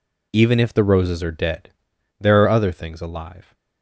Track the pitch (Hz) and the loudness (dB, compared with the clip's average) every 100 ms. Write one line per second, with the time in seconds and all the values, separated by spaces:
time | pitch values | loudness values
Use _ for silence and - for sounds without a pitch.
0 | _ _ _ 113 113 120 117 - 101 95 | _ _ _ 0 2 2 0 0 2 2
1 | 90 85 82 78 82 82 _ _ _ _ | 0 -4 -8 -6 -6 -6 _ _ _ _
2 | _ _ 104 104 104 113 101 85 82 80 | _ _ 2 4 4 2 0 -6 -14 -12
3 | 85 82 80 90 _ _ _ _ | -12 -12 -14 -20 _ _ _ _